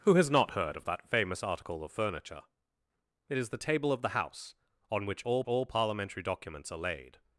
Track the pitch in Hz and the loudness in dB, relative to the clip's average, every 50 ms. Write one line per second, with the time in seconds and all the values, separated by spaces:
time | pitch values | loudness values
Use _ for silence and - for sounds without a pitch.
0 | - 208 180 180 170 139 143 139 120 - - 101 85 76 71 80 - - 85 - | 8 8 8 8 6 6 6 6 6 4 2 0 0 0 -2 -4 -4 -4 -4 -4
1 | - _ - 117 101 92 92 - - 98 87 - - - 85 80 78 73 - - | -4 _ 0 2 2 0 -2 -4 -2 -4 -4 -4 -4 -8 -8 -8 -8 -8 -2 -2
2 | 110 104 87 76 - - 82 71 - _ _ _ _ _ _ _ _ _ _ _ | -2 -2 -2 -6 -10 -12 -16 -16 -16 _ _ _ _ _ _ _ _ _ _ _
3 | _ _ _ _ _ _ 143 131 123 110 - 120 - - 156 151 143 143 135 123 | _ _ _ _ _ _ -4 -4 -4 -4 -6 -8 -2 -2 -2 0 2 0 0 0
4 | 123 110 - 123 85 69 - - - - - _ _ _ _ _ _ _ 107 104 | -2 -2 0 -2 -2 -4 -8 -16 -16 -16 -18 _ _ _ _ _ _ _ -4 -2
5 | 101 101 95 - - 120 123 127 131 120 120 127 131 - - 113 113 107 107 104 | -2 -2 -4 -4 -2 0 0 0 0 0 0 0 0 0 0 0 0 2 0 -4
6 | 98 95 - 98 87 95 92 - - 92 78 73 71 - 90 80 87 90 82 69 | -6 -6 -6 -6 -2 -2 -4 -4 -6 -12 -12 -12 -12 -10 -10 -6 -4 -6 -6 -6
7 | 64 65 - _ _ _ _ | -10 -20 -20 _ _ _ _